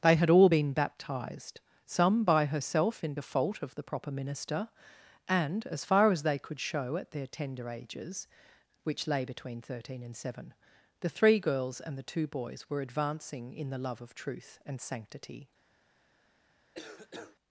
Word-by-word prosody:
They 165 0 +9
had 165 0 +5
all 185 +2 +12
been 150 -5 +5
baptized, 140 -3 -4 0.2
some 185 +6 +4
by 160 -7 +6
herself 155 +7 0
in 155 -3 -4
default 145 +6 -2
of 145 -2 -7
the 145 - -7
proper 145 - -6
minister, 140 +10 -4 0.6
and, 185 +3 +1
as - - -5
far 205 +2 +7
as 170 -6 -1
they 150 -2 +2
could 150 -1 -10
show 140 +1 -2
at 185 - -6
their 145 -3 -6
tender 130 -3 -7
ages, 120 - -8 0.6
which 155 0 -3
lay 140 -3 +1
between 125 -2 -10
thirteen 125 +1 -9
and 120 -1 -12
seven, - - -9 0.5
the 175 - -1
three 220 +4 +6
girls 130 -7 -1
and 155 -4 -8
the 135 - -11
two 160 -2 -2
boys 130 -5 -8
were 145 -1 -2
advancing 145 -1 -4
in 150 -4 -7
the 135 - -5
love 125 -2 -6
of 120 0 -15
truth - - -10
and 135 -3 -8
sanctity. 115 -5 -10
145 Hz, 160 wpm, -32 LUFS, 130-165 Hz, 0.6 s, all